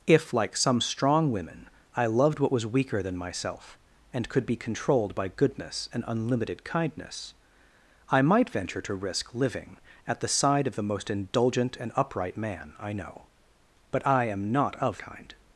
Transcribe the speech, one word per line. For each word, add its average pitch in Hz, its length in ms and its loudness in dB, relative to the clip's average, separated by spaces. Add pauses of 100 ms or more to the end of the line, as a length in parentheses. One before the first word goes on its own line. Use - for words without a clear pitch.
If, 156 260 6
like 110 240 0
some 123 240 4
strong 147 500 2
women, 87 380 -6 (260)
I 120 120 2
loved 139 320 4
what 135 120 4
was 117 140 0
weaker 113 380 0
than 92 120 -4
myself, 90 640 -8 (340)
and 123 160 -4
could 123 200 0
be 117 80 0
controlled 110 580 0
by 98 140 -4
goodness - 680 -2
and 120 140 -4
unlimited 113 560 -2
kindness, - 720 -6 (760)
I 135 140 6
might 214 260 6
venture 95 320 -6
to 104 140 -6
risk 95 400 -6
living 98 420 -4 (300)
at 117 120 -2
the - 80 -4
side 143 400 2
of 117 80 -4
the 110 80 -2
most 104 280 -2
indulgent 123 680 2
and 113 180 -8
upright 92 400 -2
man 90 440 -6
I 104 140 -6
know. - 340 -10 (640)
But 131 140 -2
I 131 200 4
am 101 260 -2
not 127 260 0
of 104 240 -2
kind. - 380 -16 (200)